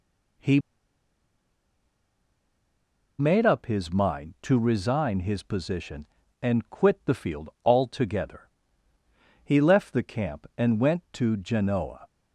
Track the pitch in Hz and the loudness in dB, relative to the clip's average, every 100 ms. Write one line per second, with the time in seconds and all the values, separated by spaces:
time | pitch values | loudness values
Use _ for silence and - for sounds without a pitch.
0 | _ _ _ _ - 139 - _ _ _ | _ _ _ _ 2 2 0 _ _ _
1 | _ _ _ _ _ _ _ _ _ _ | _ _ _ _ _ _ _ _ _ _
2 | _ _ _ _ _ _ _ _ _ _ | _ _ _ _ _ _ _ _ _ _
3 | _ - 143 202 226 143 - 104 85 92 | _ -2 2 4 2 0 -2 -4 0 0
4 | 98 73 78 - - 127 117 110 98 139 | 0 -2 -12 -18 0 2 2 0 -2 -2
5 | 143 95 87 101 - 98 82 90 - 76 | -2 -2 -4 -6 -6 -8 -4 -8 -8 -14
6 | 76 _ _ _ 123 120 - - 196 196 | -16 _ _ _ 0 0 -2 0 0 2
7 | - 135 95 73 78 _ - 123 127 - | -4 -4 -4 -8 -12 _ 2 4 2 -4
8 | 113 101 80 - _ _ _ _ _ _ | -4 -2 -6 -12 _ _ _ _ _ _
9 | _ _ _ _ - 143 147 196 - 127 | _ _ _ _ 0 2 4 4 2 -4
10 | - - 95 73 - - 120 110 135 175 | -4 -6 -6 -8 -16 -2 0 2 0 0
11 | _ - 117 107 92 113 98 98 71 64 | _ -4 -2 -2 -2 -2 0 -2 -4 -12
12 | - _ _ | -20 _ _